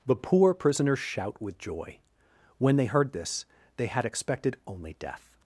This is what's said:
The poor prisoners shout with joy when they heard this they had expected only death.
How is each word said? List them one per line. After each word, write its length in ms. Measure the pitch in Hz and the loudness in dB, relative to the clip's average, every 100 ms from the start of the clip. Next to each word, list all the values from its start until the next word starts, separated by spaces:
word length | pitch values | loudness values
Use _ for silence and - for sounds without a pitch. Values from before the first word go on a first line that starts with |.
The 100 | - | 0
poor 380 | 127 - 185 190 | 0 4 6 6
prisoners 460 | 180 147 143 143 135 | 4 0 2 0 0
shout 420 | - - 98 - | -2 -6 -6 -6
with 160 | 104 92 | -10 -8
joy 420 | 85 82 - - _ _ _ _ _ _ | -10 -8 -10 -16 _ _ _ _ _ _
when 180 | 131 | 4
they 100 | 139 | 4
heard 280 | 123 147 139 | 4 2 0
this 320 | - 80 - - _ _ - | -4 -8 -8 -10 _ _ -6
they 100 | 120 | -2
had 180 | 127 | -2
expected 520 | 113 - - 127 135 - - | -2 -4 -4 -2 -2 -4 -14
only 280 | 92 80 80 | -12 -12 -10
death. 360 | 73 - _ _ | -12 -12 _ _